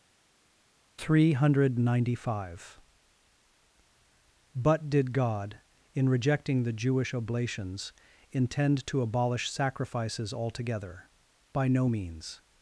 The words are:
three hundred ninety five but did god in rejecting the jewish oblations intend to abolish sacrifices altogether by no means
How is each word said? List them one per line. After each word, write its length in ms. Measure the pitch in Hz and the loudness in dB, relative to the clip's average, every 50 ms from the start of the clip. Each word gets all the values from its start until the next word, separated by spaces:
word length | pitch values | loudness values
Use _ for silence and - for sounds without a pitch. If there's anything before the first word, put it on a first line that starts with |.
| _ _ _ _ _ _ _ _ _ _ _ _ _ _ _ _ _ _ _ - | _ _ _ _ _ _ _ _ _ _ _ _ _ _ _ _ _ _ _ -12
three 300 | - - 156 156 156 160 | 0 2 4 6 6 6
hundred 480 | 151 123 147 147 143 139 139 135 123 120 | 4 4 4 4 6 4 4 2 2 2
ninety 540 | 120 120 120 123 120 123 120 - - 123 110 | 2 2 2 2 2 0 -2 -2 -4 -4 -4
five 440 | 104 98 90 85 101 - - - - - _ _ _ _ _ _ _ _ _ _ _ _ _ _ _ _ _ _ _ _ _ _ _ _ _ _ _ _ _ _ _ _ _ _ | -4 -6 -10 -12 -16 -16 -20 -20 -20 -20 _ _ _ _ _ _ _ _ _ _ _ _ _ _ _ _ _ _ _ _ _ _ _ _ _ _ _ _ _ _ _ _ _ _
but 360 | 131 117 151 160 156 156 143 | 0 2 2 2 2 0 0
did 240 | 143 143 135 127 120 | 2 2 2 2 0
god 480 | 135 127 117 107 101 101 104 104 - _ _ _ _ _ _ _ | 0 0 0 0 -2 -6 -8 -10 -16 _ _ _ _ _ _ _
in 140 | 143 131 131 | 2 4 4
rejecting 540 | 127 123 117 143 147 143 - - 139 127 120 | 4 4 4 2 2 2 0 0 0 0 0
the 100 | 117 113 | -2 -2
jewish 400 | 107 113 131 131 131 123 - - | -2 0 0 0 0 0 -2 -4
oblations 800 | 123 113 104 117 120 120 117 - - 98 92 92 98 - - _ _ _ _ _ _ _ _ - | -6 -4 -4 -2 -2 -2 -4 -6 -8 -8 -8 -8 -10 -10 -14 _ _ _ _ _ _ _ _ 0
intend 520 | 135 127 120 - 147 143 143 143 135 - | 0 0 0 0 0 2 2 2 0 0
to 120 | - - 135 | -2 -2 -2
abolish 500 | 123 110 104 123 123 123 123 120 - - | -2 0 0 0 0 0 0 -2 -4 -6
sacrifices 840 | - - 139 135 - - 131 - - 120 113 110 - - 117 98 131 | -4 -2 -4 -4 -2 -4 -8 -6 -4 -4 -4 -4 -6 -6 -8 -6 -6
altogether 760 | 117 117 117 - - 123 120 117 104 95 90 85 90 - _ _ _ _ _ _ _ _ _ - | -6 -6 -6 -4 -6 -6 -4 -4 -6 -6 -10 -14 -16 -20 _ _ _ _ _ _ _ _ _ -4
by 160 | 139 135 131 | 0 2 4
no 180 | 131 127 131 | 4 4 2
means 560 | 127 117 107 95 85 82 80 - - - - _ _ _ _ | 2 0 -2 -4 -8 -10 -12 -14 -16 -16 -18 _ _ _ _